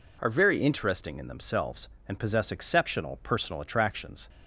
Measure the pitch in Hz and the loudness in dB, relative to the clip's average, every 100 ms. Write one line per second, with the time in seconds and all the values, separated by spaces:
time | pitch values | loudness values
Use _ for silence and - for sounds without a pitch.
0 | - - 117 117 196 117 135 - 104 92 | -20 -4 -2 4 4 4 2 2 0 0
1 | - 69 64 64 - 107 65 62 - - | -4 -10 -10 -6 0 0 0 -6 -10 -12
2 | - 101 107 110 101 92 - 170 - - | -8 -4 0 2 0 -2 4 4 2 -4
3 | 76 67 - 117 - 78 73 117 107 - | -4 -10 -2 -2 -2 -6 -2 2 2 0
4 | - - - - | -10 -10 -12 -14